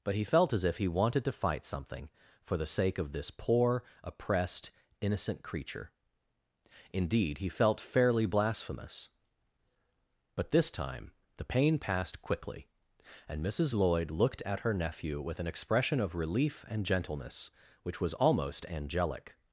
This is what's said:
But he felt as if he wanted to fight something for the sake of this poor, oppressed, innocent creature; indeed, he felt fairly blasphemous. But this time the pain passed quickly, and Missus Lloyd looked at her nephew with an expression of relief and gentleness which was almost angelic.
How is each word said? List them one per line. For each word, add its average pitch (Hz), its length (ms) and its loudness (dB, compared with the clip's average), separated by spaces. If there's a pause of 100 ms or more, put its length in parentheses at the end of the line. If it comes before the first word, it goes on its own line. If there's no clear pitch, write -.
But 98 120 0
he 107 80 0
felt 165 300 4
as 95 100 2
if 87 140 2
he 101 100 0
wanted 110 380 2
to 135 60 0
fight 78 340 -2
something 69 440 -8 (320)
for - 160 -2
the 78 80 0
sake 95 320 0
of 78 140 -4
this 71 200 -6
poor, 120 520 2 (200)
oppressed, - 680 -2 (280)
innocent 104 440 -2
creature; - 480 -8 (1000)
indeed, 90 460 0
he 92 120 -4
felt 110 300 2
fairly 120 460 4
blasphemous. 104 840 -2 (1300)
But - 160 -2
this 160 180 4
time 64 420 -8 (240)
the - 80 -6
pain 147 340 2
passed - 440 -4
quickly, - 460 -6 (600)
and 78 140 -4
Missus 123 320 0
Lloyd 85 380 4
looked 101 300 2
at 98 180 -4
her 110 140 0
nephew 80 460 -2
with 80 200 -6
an 82 80 -2
expression 120 500 0
of 92 160 -2
relief 90 540 -2
and 107 180 -2
gentleness 80 640 -2 (320)
which - 180 -6
was 82 140 0
almost 92 520 2
angelic. 78 720 -2 (140)